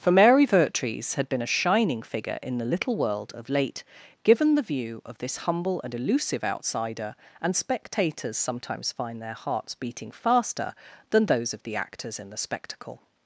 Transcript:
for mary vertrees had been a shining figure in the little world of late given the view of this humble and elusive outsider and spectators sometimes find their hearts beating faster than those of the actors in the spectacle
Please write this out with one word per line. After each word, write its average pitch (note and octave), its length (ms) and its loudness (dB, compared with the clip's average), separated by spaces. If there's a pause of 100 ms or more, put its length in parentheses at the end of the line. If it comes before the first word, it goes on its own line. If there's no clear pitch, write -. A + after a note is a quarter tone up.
for - 80 4
mary A#3 380 8
vertrees B2 640 2
had C3+ 160 -2
been B2 140 0
a - 20 0
shining F3+ 560 2
figure - 400 -6
in B2+ 160 -4
the A#2+ 80 -2
little F3+ 300 -2
world G#2+ 400 -2
of A#2 160 -10
late C#3 320 -2 (400)
given D4+ 320 6
the D4 80 2
view A#2 420 -4
of A#2 140 -14
this - 180 -6
humble F3 460 -2
and B2 100 -8
elusive C3+ 500 -2
outsider A2+ 720 -4 (260)
and F3+ 160 -2
spectators - 800 -4
sometimes - 560 -6
find A#2 300 -8
their A2+ 120 -8
hearts - 420 -6
beating A#2 360 -8
faster - 640 0 (380)
than A3 160 6
those A#2+ 260 2
of G#2+ 80 -12
the G#2+ 140 -6
actors - 420 -6
in G2 140 -12
the G#2 60 -10
spectacle - 680 -10 (220)